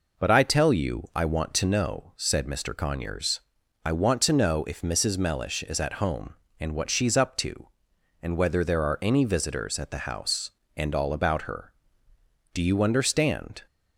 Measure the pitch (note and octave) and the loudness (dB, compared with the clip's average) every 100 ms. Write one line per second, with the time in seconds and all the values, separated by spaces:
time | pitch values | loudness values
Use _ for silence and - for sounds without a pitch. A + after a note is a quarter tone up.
0 | _ _ F#2 A#2 C3+ D3 D#3+ G2 C2+ A#1 | _ _ 4 4 6 4 4 4 0 -4
1 | - - E2 D#2+ D#2 - F#2 G#2 F2+ G1+ | -6 -2 0 0 -2 0 0 2 0 -4
2 | - - - D2+ C2 C#2 - - D2 C2+ | -14 -8 -2 -2 -2 -6 -8 -6 -4 -4
3 | A1 G1+ - - _ _ _ _ D#2+ E2 | -6 -6 -4 -6 _ _ _ _ -4 0
4 | G#2+ B2+ - D3+ F#2+ D#2 - E2+ F2 E2+ | 2 2 2 4 4 2 -2 -4 -2 0
5 | A2 F#2+ F2+ C#2 A#1 - - D2+ D2 - | 0 0 -2 -2 -4 -6 -6 -4 -4 -2
6 | G2 B1+ - - _ _ D#2+ D2+ - - | -2 -2 -8 -16 _ _ -6 -4 -2 0
7 | B2 C3+ C3 - - - - _ _ _ | 2 2 0 -2 -8 -10 -18 _ _ _
8 | _ _ E2 E2 F2+ F2 E2+ E2 D2+ D2+ | _ _ -4 0 2 2 2 2 0 0
9 | G2+ C3+ B2 F2 D2 C2 G1+ - C#2 C#2 | 2 2 2 0 -2 -4 -6 -6 -6 -6
10 | - G#1+ - - - _ _ - D#2 D2 | -6 -6 -4 -4 -6 _ _ -4 -2 0
11 | C#2+ D2 E2+ D#2 - - - _ _ _ | 0 0 2 0 -2 -10 -12 _ _ _
12 | _ - _ _ _ F#2+ F2 G2 G#2 B2 | _ -20 _ _ _ 0 2 4 4 2
13 | C#3 - D#3 C2 G1+ - - _ _ | 2 2 0 -2 -8 -18 -20 _ _